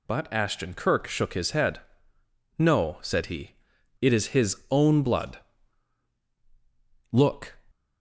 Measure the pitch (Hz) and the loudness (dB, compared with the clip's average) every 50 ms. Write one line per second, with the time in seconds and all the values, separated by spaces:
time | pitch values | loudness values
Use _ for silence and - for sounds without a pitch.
0 | _ - 107 135 160 - 110 110 104 104 - - - 92 87 - - 190 156 117 | _ -6 -6 -6 -6 -4 -4 -4 -2 -4 -4 -8 -8 -12 -10 -4 0 0 0 0
1 | - - - - 107 - - 92 87 - - 151 139 95 73 - - _ _ _ | -2 -6 -4 -4 -4 -4 -2 -4 -4 -2 -2 -2 -2 -2 -4 -6 -18 _ _ _
2 | _ _ _ _ _ _ _ _ _ _ _ - 160 170 151 110 85 78 78 - | _ _ _ _ _ _ _ _ _ _ _ 0 2 4 4 2 0 -2 -4 -10
3 | - - - 87 82 - 87 73 71 - _ _ _ _ _ _ _ _ _ _ | -8 -2 -2 -2 -2 -4 -8 -10 -10 -14 _ _ _ _ _ _ _ _ _ _
4 | - 131 120 107 101 - - 135 117 98 - - _ _ 135 143 147 151 151 151 | 2 2 2 2 0 0 2 2 2 2 -2 -8 _ _ 2 4 4 6 4 4
5 | 139 127 110 82 - 69 - - _ _ _ _ _ _ _ _ _ _ _ _ | 2 2 0 0 -2 -6 -12 -20 _ _ _ _ _ _ _ _ _ _ _ _
6 | _ _ _ _ _ _ _ _ _ _ - _ _ _ _ _ _ _ _ _ | _ _ _ _ _ _ _ _ _ _ -20 _ _ _ _ _ _ _ _ _
7 | _ _ - 120 143 139 - - - - - - _ _ _ _ _ _ _ _ | _ _ 2 4 4 2 0 -6 -16 -18 -20 -20 _ _ _ _ _ _ _ _